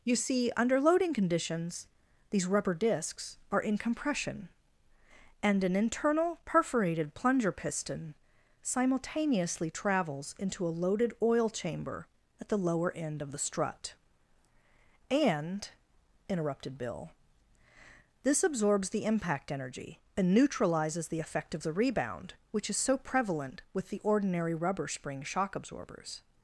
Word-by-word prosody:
You 245 0 +3
see, 245 +1 +2
under 255 +4 +4
loading 340 +2 +6
conditions, 170 - -1 0.4
these 195 -4 +2
rubber 200 0 +2
discs 175 -3 -1
are 200 - +3
in 215 -1 0
compression 235 -4 -3 0.9
and 200 -2 +4
an 185 0 +2
internal 305 +10 +2
perforated 195 - +2
plunger 250 -7 +3
piston 155 0 -5 0.5
simultaneously 255 - +1
travels 160 -7 -1
into 190 -2 -3
a 165 -1 -2
loaded 210 +7 +1
oil 230 0 +4
chamber 220 - -6 0.3
at - - -13
the 215 - +2
lower 170 -1 +1
end 155 -3 -7
of 140 -2 -8
the 145 - -9
strut," - - -3 1.2
"And," 195 - +1 0.6
interrupted 145 -6 -4
Bill, 120 -1 -8 1.1
"this 280 +6 +5
absorbs 205 - +3
the 215 - -2
impact 175 -10 -1
energy 130 -3 -9 0.2
and 190 -2 +3
neutralizes 170 - +3
the 165 - -3
effect 160 +1 -5
of 165 - -5
the 160 -1 -3
rebound, 240 +6 -1 0.2
which 215 0 -2
is 205 - 0
so 265 0 +4
prevalent 185 - -2
with 190 -1 -4
the 200 - -6
ordinary 190 -6 +1
rubber 170 -2 -2
spring 140 -2 -6
shock 190 +6 -2
absorbers. - - -11
195 Hz, 130 wpm, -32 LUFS, 165-235 Hz, 1.2 s, loading